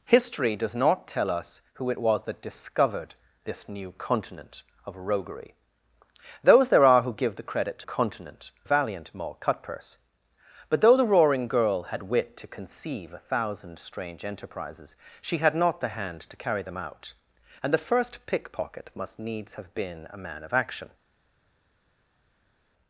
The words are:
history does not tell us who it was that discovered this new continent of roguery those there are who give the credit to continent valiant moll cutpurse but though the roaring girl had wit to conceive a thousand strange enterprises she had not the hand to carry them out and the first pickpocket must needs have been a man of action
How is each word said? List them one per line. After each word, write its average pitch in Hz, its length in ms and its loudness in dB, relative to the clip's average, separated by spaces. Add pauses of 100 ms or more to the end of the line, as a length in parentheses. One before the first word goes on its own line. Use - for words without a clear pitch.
history 143 500 4
does 107 200 -4
not 147 320 2
tell 107 220 -2
us 85 320 -6 (120)
who 127 160 -4
it 123 80 -2
was 110 260 2
that - 180 -8
discovered 104 720 -2 (300)
this - 240 -8
new 98 280 -8
continent - 640 -4 (220)
of 92 120 -12
roguery 92 580 -4 (880)
those 240 260 10
there 151 160 8
are 127 180 8
who 120 100 -4
give 110 220 -2
the - 80 -12
credit - 360 -4
to - 80 -16
continent - 680 -4 (100)
valiant 113 520 -2
moll 82 260 -8
cutpurse - 580 -6 (720)
but 151 100 2
though 233 160 8
the 254 100 2
roaring 151 420 4
girl 104 360 2
had - 200 -8
wit 107 340 -2
to - 100 -14
conceive 95 640 -10
a 82 60 -14
thousand 104 580 -6
strange 87 460 -10
enterprises 80 720 -10 (260)
she - 160 -4
had 151 160 4
not 170 260 0
the 113 100 -4
hand 95 320 -8
to - 140 -18
carry 104 280 -4
them 90 140 -10
out - 360 -12 (480)
and 139 100 0
the 156 60 4
first - 480 -2
pickpocket - 680 -6
must 98 240 -10
needs 110 340 -8
have 95 200 -14
been 87 360 -8
a 98 80 -16
man 78 260 -10
of 80 100 -6
action - 360 -2 (2000)